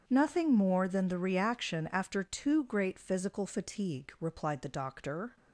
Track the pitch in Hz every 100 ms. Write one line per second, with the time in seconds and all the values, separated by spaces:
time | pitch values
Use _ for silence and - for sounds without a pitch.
0 | _ 254 302 349 330 226 190 185 185 190
1 | 185 180 185 185 214 240 - 165 160 185
2 | 185 196 185 - 285 311 254 208 190 -
3 | - 190 190 - 190 - - - 196 131
4 | 139 - 165 - 156 143 139 143 131 -
5 | 143 156 240 - _